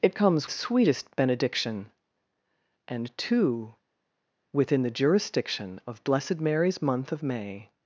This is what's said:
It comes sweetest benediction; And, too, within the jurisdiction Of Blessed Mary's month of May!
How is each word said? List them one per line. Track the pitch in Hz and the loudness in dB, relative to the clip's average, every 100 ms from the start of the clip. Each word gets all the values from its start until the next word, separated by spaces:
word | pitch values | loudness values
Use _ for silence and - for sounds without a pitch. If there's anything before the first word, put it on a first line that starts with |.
It | 190 | 2
comes | - 202 160 - | 4 4 4 0
sweetest | - - 240 202 131 - - | -10 0 4 4 2 -4 0
benediction; | 131 123 127 - 120 107 101 _ _ _ _ _ _ _ _ _ - | 0 2 0 -2 -6 -8 -10 _ _ _ _ _ _ _ _ _ -10
And, | 120 117 - | -8 -8 -8
too, | - 240 170 117 110 _ _ _ _ _ _ _ _ | 0 2 2 0 -8 _ _ _ _ _ _ _ _
within | 143 131 139 | 0 2 2
the | 123 | 0
jurisdiction | 117 139 196 - 131 - - 98 92 - | 0 2 2 0 -4 -4 -8 -8 -12 -14
Of | 113 | -6
Blessed | - 135 - 170 | 0 0 0 -2
Mary's | 156 151 175 185 | 0 2 0 0
month | 147 127 131 | 0 0 -4
of | 151 | -6
May! | 143 120 101 101 107 _ | -4 -6 -8 -12 -16 _